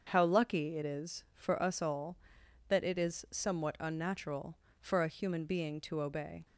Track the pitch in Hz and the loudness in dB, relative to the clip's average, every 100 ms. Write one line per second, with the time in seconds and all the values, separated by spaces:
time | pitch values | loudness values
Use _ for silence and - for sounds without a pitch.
0 | - 185 170 196 240 175 151 160 147 143 | 4 4 8 6 4 0 0 -2 -2 -4
1 | 165 - - - - 135 180 - 165 143 | -6 -10 -14 -6 0 2 2 0 -2 -2
2 | 151 180 - - - - - 190 180 180 | -6 -10 -20 -20 -20 -20 2 2 4 0
3 | 170 - - - 214 175 151 - 160 160 | 0 -2 -10 -4 -2 0 -2 -2 -4 -2
4 | 170 190 - 143 - - _ _ - 185 | -2 -4 -4 -6 -8 -14 _ _ 0 2
5 | 165 - 196 170 156 185 156 151 - 156 | 2 0 -2 -2 -2 -2 -2 -4 -4 -2
6 | 147 151 147 165 - | -2 -4 -6 -10 -14